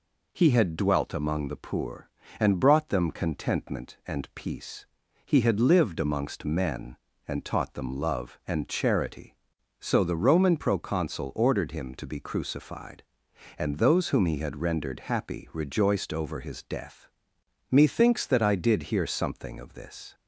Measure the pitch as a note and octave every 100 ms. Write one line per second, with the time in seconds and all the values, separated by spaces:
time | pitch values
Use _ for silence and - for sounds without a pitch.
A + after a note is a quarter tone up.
0 | _ _ _ - E3 A#2+ F#2+ D#2+ G2 F2+
1 | C2 D#2 D2+ D2+ C#2+ C#2+ - F2+ B1 A1+
2 | - _ - - G#2+ F#2 C3 D3+ - G2
3 | E2+ - E2 D#2 - F2+ - B1 B1 -
4 | - D2 - - F#2 C2 - - - _
5 | _ _ _ C#3+ A2+ G#2 B2 F3+ A#2+ D#2+
6 | D2+ C#2+ C#2+ - D2+ E2 F2+ A#1+ A#1 C2+
7 | _ _ - D2 - - C#2 - B1+ C2+
8 | D#2+ C2 A#1+ - - E2 C#2 - B2 G2+
9 | C2 - - _ _ _ _ _ - A2+
10 | F2 E2 A2 E3+ F#3+ E3 - F#2+ - G2
11 | E2 - C#2 - B2 A2 D2+ D#2 C2 B1+
12 | C#2 D2 - F#2+ D#2 D#2 - B1+ G#1 -
13 | _ _ _ _ - - D#2 D2 A#2 F3
14 | - C3+ F2 D2 D2+ C#2 E2+ E2 C#2+ B1+
15 | - A#2 - A1 - D#2+ D2 G#2+ G2+ G2+
16 | - D#2+ D2+ D2+ C#2 C2 - C#2 C#2 -
17 | - _ _ _ _ _ _ C3 D3 -
18 | A#3+ A#3 - B2 G#2+ G2 A#2 G2+ - G#2
19 | D#2+ - D2+ C#2 B1 A1+ A#1+ A#1+ - -
20 | - _